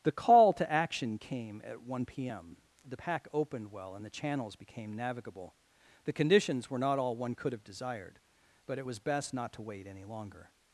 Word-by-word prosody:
The 155 - +3
call 235 0 +9
to 170 -3 -2
action 150 -8 0
came 110 -5 -9
at - - -13
one 125 0 -5
P 130 -1 -8
M. 100 -9 -11 0.3
The - - -11
pack - - -5
opened 140 -8 -3
well 95 -2 -12
and 105 +2 -13
the 105 - -14
channels 135 -9 -5
became 105 +3 -13
navigable. 110 -7 -8 0.5
The 150 - -3
conditions 150 - +4
were 130 - -4
not 135 +2 +1
all 125 -3 -1
one 120 0 -4
could 145 +4 -4
have 115 -4 -9
desired, 105 +2 -10 0.5
but 130 - -5
it 135 - -7
was 125 -4 -8
best 145 +1 -3
not 120 -3 -5
to 115 - -15
wait 100 -3 -12
any 95 -1 -15
longer. 105 -3 -13
120 Hz, 200 wpm, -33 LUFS, 105-140 Hz, 0.5 s, call